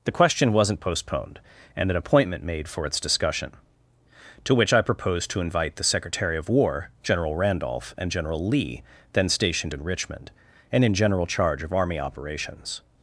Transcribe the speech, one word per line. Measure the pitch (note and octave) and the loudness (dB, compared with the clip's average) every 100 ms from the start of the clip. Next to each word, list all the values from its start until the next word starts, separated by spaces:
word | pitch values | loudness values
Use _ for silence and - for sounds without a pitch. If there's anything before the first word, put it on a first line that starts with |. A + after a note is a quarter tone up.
The | - | -4
question | - E3+ - C3 | 4 4 6 4
wasn't | G#2+ G#2 G2 | 6 4 0
postponed, | F#2 E2 - C#2 - - - - - | -2 -4 -4 -6 -6 -18 -20 -20 -14
and | - F#2+ | -4 0
an | F2 | 0
appointment | - D3 G2+ F2 | 4 4 4 -4
made | E2 D#2+ D2+ | -6 -6 -6
for | - | -6
its | D2+ - | -4 -4
discussion, | F2 - D#2+ - C2+ - _ _ _ _ _ - - - | -2 0 0 -2 -10 -14 _ _ _ _ _ -20 -20 -12
to | - | 2
which | B2+ G#2 | 4 6
I | A#2 | 4
proposed | G#2 - G2 F2 - | 4 -2 0 -2 -2
to | G2 | -4
invite | F2 E2+ D#2 | -2 -2 -2
the | - | -2
Secretary | - F#2 E2+ - F#2 D#2+ | -2 -2 -4 -4 -2 -2
of | D#2+ | 2
War, | B2+ G2+ C#2+ - _ | 2 2 0 -10 _
General | - F2+ D#2+ | -2 0 0
Randolph, | D#2 G2+ F2+ B1 B1 - - | 0 0 0 -2 -6 -8 -6
and | F2+ | -4
General | F2+ D#2 D#2+ F#2+ | -4 -4 -2 0
Lee, | C#3+ D2+ A#1+ - - _ | 0 -2 -8 -16 -20 _
then | G#2 F#2 | 0 2
stationed | - F#2 E2 D#2 | 0 0 -2 -6
in | D2 | -6
Richmond, | D#2+ F2+ - D2 - _ _ - _ | -6 -6 -6 -10 -16 _ _ -20 _
and | B2 | 2
in | A#2+ | 4
general | G2 G#2+ F#2+ | 4 2 2
charge | E2+ - F2 C#2 | 0 0 0 0
of | D#2 | -2
army | F#2 F2+ D#2 | 0 0 -2
operations. | C#2 - C#2+ D2+ - - - - _ _ | -6 -6 -8 -8 -8 -10 -12 -14 _ _